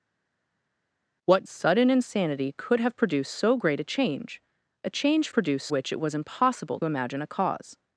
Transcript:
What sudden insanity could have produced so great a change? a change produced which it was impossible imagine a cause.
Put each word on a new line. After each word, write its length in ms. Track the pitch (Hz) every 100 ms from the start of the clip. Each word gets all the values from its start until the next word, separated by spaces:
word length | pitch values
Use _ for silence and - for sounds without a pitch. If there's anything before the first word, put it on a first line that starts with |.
| _ _ _ _ _ _ _ _ _ _ _ _
What 240 | - 190 -
sudden 420 | - 156 196 254
insanity 640 | 262 240 214 165 139 135 -
could 220 | - 240
have 160 | 240
produced 380 | - 202 143 135
so 240 | - 208 254
great 220 | 170 143
a 40 |
change? 580 | 156 - 240 139 - - _ _ _ _
a 40 | -
change 400 | - 285 311 302
produced 380 | - 165 139 -
which 240 | 143 -
it 100 | -
was 140 | 156
impossible 640 | 147 156 - 254 240 165 120
imagine 380 | 160 143 123 135
a 40 | 151
cause. 520 | - 180 - - - _